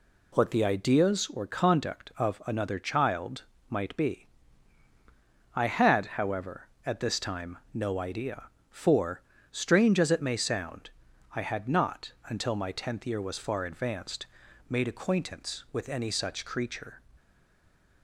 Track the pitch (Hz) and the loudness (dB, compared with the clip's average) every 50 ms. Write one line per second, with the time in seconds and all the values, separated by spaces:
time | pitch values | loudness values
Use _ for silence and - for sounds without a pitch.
0 | _ _ _ _ _ _ - - 113 - - 113 107 101 101 98 - 123 127 147 | _ _ _ _ _ _ 2 2 4 4 4 2 4 4 2 0 4 4 6 6
1 | 170 196 208 185 - - - - 104 - - - 175 180 180 151 - 98 - _ | 6 4 2 0 -4 -6 -6 -8 -8 -6 -2 2 4 6 6 4 2 -2 -8 _
2 | - - - - 123 107 101 - - - 113 110 104 98 101 90 - - - 147 | -14 -20 -4 0 0 0 0 -2 -6 -4 -2 -2 -2 -2 -4 -4 -4 -2 0 2
3 | 143 117 92 85 90 107 131 - - _ _ _ _ _ 117 101 101 - - - | 2 2 2 0 -4 -8 -10 -12 -16 _ _ _ _ _ -4 -4 -4 -4 -2 -2
4 | 160 123 95 - - _ _ _ _ _ - _ _ _ _ _ _ _ _ _ | -2 -2 -2 -6 -14 _ _ _ _ _ -20 _ _ _ _ _ _ _ _ _
5 | _ - _ _ _ _ _ _ _ _ _ 123 120 113 - - 247 220 139 107 | _ -20 _ _ _ _ _ _ _ _ _ -2 -2 -2 2 4 6 6 6 4
6 | 95 - - - 104 98 98 92 92 95 87 - - _ _ _ _ 135 113 - | 2 -4 -4 -4 -2 -2 -2 -4 -6 -8 -14 -14 -18 _ _ _ _ -6 -4 -2
7 | 131 113 - - - - 92 87 87 87 92 - _ - - 117 104 101 95 92 | -2 -2 -2 -2 -4 -6 -6 -6 -8 -10 -12 -16 _ -10 -6 -4 -2 -2 -2 -2
8 | 90 90 92 110 127 131 107 - - - _ _ _ _ _ - - 180 151 113 | -4 -4 -6 -6 -6 -6 -8 -10 -16 -20 _ _ _ _ _ 0 4 6 6 6
9 | 87 85 87 - _ _ _ _ _ _ - - - - 170 190 226 226 196 175 | 4 0 -6 -8 _ _ _ _ _ _ -10 -10 2 4 6 6 8 6 6 4
10 | 170 143 165 - 143 131 120 113 - - 120 98 87 80 80 - - - - - | 4 4 2 0 2 -2 -2 -2 -2 -2 -2 -2 -2 -8 -12 -16 -18 -20 -20 -20
11 | - - - _ - _ - 117 101 - 113 104 101 123 151 180 143 - - - | -20 -20 -20 _ -20 _ -8 -6 -4 -4 -4 -4 -2 0 2 2 2 0 -4 -10
12 | - - - _ _ - 120 98 - 123 110 104 95 92 95 - - 127 117 104 | -16 -18 -18 _ _ -8 -6 -2 -2 -2 -2 -2 -4 -4 -6 -6 -6 -6 -6 -6
13 | - 123 113 107 98 95 90 - - - 107 98 92 87 82 - 123 123 107 90 | -6 -4 -4 -4 -4 -6 -8 -6 -4 -4 -4 -2 -4 -6 -6 -4 -4 -4 -4 -6
14 | - - - - - _ _ - - - - - - _ 123 123 123 117 - - | -8 -10 -10 -12 -12 _ _ -20 -20 -20 -20 -20 -8 _ -2 0 0 -2 -4 -4
15 | - - 185 185 - - - - - - - - - - - 117 - - 143 127 | -2 0 0 0 0 -4 -12 -12 -10 -12 -12 -12 -12 -6 -6 -6 -4 -4 -6 -4
16 | 117 110 101 - - 95 - - - - - 127 120 120 - - - - - - | -4 -2 -2 -2 -4 -4 -6 -8 -10 -6 -4 -4 -4 -4 -6 -12 -12 -16 -18 -20
17 | _ - - - _ _ _ _ _ _ _ _ _ _ _ _ _ _ _ _ | _ -20 -20 -20 _ _ _ _ _ _ _ _ _ _ _ _ _ _ _ _